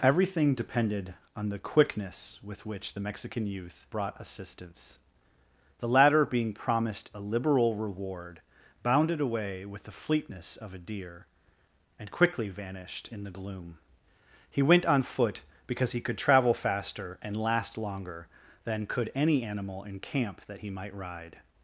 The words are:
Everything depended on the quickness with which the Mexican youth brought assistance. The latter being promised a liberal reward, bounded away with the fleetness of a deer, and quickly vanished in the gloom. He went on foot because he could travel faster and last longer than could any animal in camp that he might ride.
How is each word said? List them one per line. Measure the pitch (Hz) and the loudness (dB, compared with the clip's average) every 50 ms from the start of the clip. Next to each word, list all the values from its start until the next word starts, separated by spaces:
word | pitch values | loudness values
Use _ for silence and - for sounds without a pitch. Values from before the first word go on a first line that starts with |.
| - | 8
Everything | 131 143 170 196 185 - 165 151 147 135 | 8 8 6 2 2 2 4 4 4 4
depended | - - - - 120 113 104 104 101 92 90 - - _ _ _ | 2 -2 0 0 2 2 2 0 -2 -4 -8 -12 -16 _ _ _
on | 110 104 104 | -4 -4 -4
the | 101 95 | -4 -4
quickness | - - - 156 143 - - 107 101 92 - - - - - - - | -8 4 6 6 6 6 4 -6 -6 -6 -8 -10 -10 -10 -12 -12 -10
with | 101 101 - - | -12 -12 -10 -8
which | 107 107 98 - - - | -8 -8 -6 -8 -8 -6
the | 104 | -6
Mexican | 101 104 98 - - 120 - 123 110 | -6 -6 -6 -6 -8 -6 -4 -2 -2
youth | 101 98 95 90 87 - - - _ | -2 -4 -6 -8 -10 -14 -18 -18 _
brought | - 110 101 101 - - | -4 -2 -2 -2 -4 -8
assistance. | 104 - - - 95 - - - 92 85 85 - - - - - _ _ _ _ _ _ _ _ _ _ _ _ _ _ _ _ | -8 -8 -8 -8 -8 -10 -10 -10 -12 -14 -12 -12 -12 -12 -14 -18 _ _ _ _ _ _ _ _ _ _ _ _ _ _ _ _
The | 123 | -2
latter | 117 120 131 139 147 147 156 147 | 4 8 8 10 10 8 6 4
being | 147 131 120 117 113 101 | 4 2 0 0 0 -4
promised | - - - 117 113 113 110 107 - - - - | -4 -2 0 2 2 2 0 -2 -6 -10 -10 -10
a | 104 | -8
liberal | 101 104 110 120 131 156 147 127 117 117 110 | -4 0 0 2 4 4 4 6 6 4 2
reward, | 104 110 104 95 92 98 95 95 90 87 87 85 - _ _ _ - - - _ _ | 0 -4 -4 -4 -6 -6 -6 -6 -8 -10 -12 -14 -18 _ _ _ -20 -20 -20 _ _
bounded | - 120 123 147 156 156 170 151 | 0 2 4 4 4 2 0 0
away | 147 123 113 110 104 98 95 92 95 | 0 0 0 -2 -2 -4 -6 -6 -8
with | 101 101 95 - | -10 -10 -10 -12
the | - | -12
fleetness | 98 - - - 156 156 - - 95 90 85 - - | -14 -12 0 2 2 2 2 -4 -12 -10 -8 -8 -8
of | - 113 98 92 | -8 -8 -10 -10
a | 92 | -10
deer, | 85 95 107 101 92 87 85 87 - _ _ _ _ _ _ _ _ _ _ _ _ _ _ - | -8 -8 -8 -8 -8 -10 -12 -16 -20 _ _ _ _ _ _ _ _ _ _ _ _ _ _ -14
and | 110 101 | -12 -12
quickly | - - 175 170 - - 110 101 | 4 4 4 4 4 -2 -4 -4
vanished | 92 101 98 92 95 92 92 - - - - - | -4 -8 -8 -8 -8 -10 -10 -10 -12 -12 -10 -10
in | 113 101 101 | -8 -8 -8
the | 101 | -8
gloom. | 90 98 95 101 98 95 87 85 82 - _ _ _ _ _ _ _ _ _ _ - - _ _ | -8 -8 -6 -6 -6 -8 -8 -10 -14 -16 _ _ _ _ _ _ _ _ _ _ -20 -20 _ _
He | - 139 135 | 0 2 6
went | 139 170 180 170 | 6 6 6 6
on | 170 147 135 127 | 4 4 4 2
foot | - - - 123 107 101 - - - _ _ _ | 0 2 2 2 2 0 -6 -14 -16 _ _ _
because | - 123 - 131 117 | -8 -2 0 0 0
he | - 120 | 0 -4
could | - - 113 | -4 -4 -4
travel | - - - 135 131 123 123 113 | 0 4 6 6 8 6 4 2
faster | - - 110 98 101 95 - - - 98 90 90 - | 2 0 0 0 0 -4 -6 -8 -8 -10 -10 -10 -10
and | - 104 101 | -8 -6 -4
last | 107 110 113 117 117 104 - - | -2 0 0 0 0 -2 -2 -6
longer | 113 110 104 98 98 95 90 85 85 85 _ _ - - - - _ _ | -4 -4 -4 -4 -6 -8 -8 -10 -10 -14 _ _ -20 -20 -20 -20 _ _
than | 117 110 107 107 | -4 -4 -2 -4
could | - - 131 117 107 - | -4 -2 -2 -2 -2 0
any | 135 147 165 156 135 | 2 2 4 4 2
animal | 113 107 104 101 98 98 95 95 101 | 0 -2 -4 -4 -4 -6 -8 -8 -10
in | 104 98 95 | -10 -10 -10
camp | - - - 139 120 104 90 - - | -10 -4 -2 -2 -2 -2 -4 -12 -14
that | - 101 - | -14 -12 -10
he | - 104 | -8 -8
might | 98 98 98 107 - | -8 -6 -8 -8 -8
ride. | 101 95 90 87 85 82 85 - - _ _ _ _ | -10 -10 -10 -10 -12 -12 -14 -18 -20 _ _ _ _